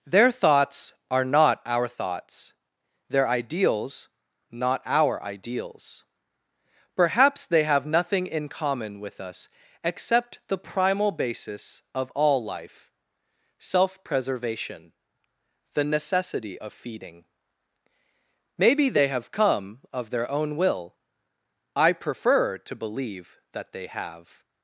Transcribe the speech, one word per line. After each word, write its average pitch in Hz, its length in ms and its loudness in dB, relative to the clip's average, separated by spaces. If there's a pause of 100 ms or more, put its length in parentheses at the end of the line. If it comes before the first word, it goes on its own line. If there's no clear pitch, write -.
"Their 208 260 6
thoughts 147 640 2 (180)
are 131 140 2
not 131 400 4
our 120 220 0
thoughts, - 640 -8 (540)
their 135 200 2
ideals 123 800 0 (460)
not 127 300 0
our 135 400 2
ideals. 101 800 -8 (920)
Perhaps 226 480 4
they 160 180 4
have 143 220 2
nothing 180 420 0
in 151 220 -4
common 120 500 -4
with 101 220 -10
us 92 260 -10 (340)
except - 680 -2
the 190 80 0
primal 196 540 0
basis 120 720 -6 (140)
of 131 200 -4
all 143 280 2
life, 90 480 -10 (680)
self - 460 0
preservation, 117 880 -4 (800)
the 147 140 0
necessity 147 760 -2
of 107 160 -10
feeding. 90 520 -14 (1300)
"Maybe 262 320 4
they 151 180 4
have 131 240 -6
come 123 500 0 (120)
of 120 160 -6
their 120 220 -2
own 151 240 -2
will. 123 400 -2 (800)
I 160 180 4
prefer 156 640 0
to - 180 -10
believe 107 640 -8 (140)
that 104 200 -10
they 92 140 -10
have. 85 600 -12 (180)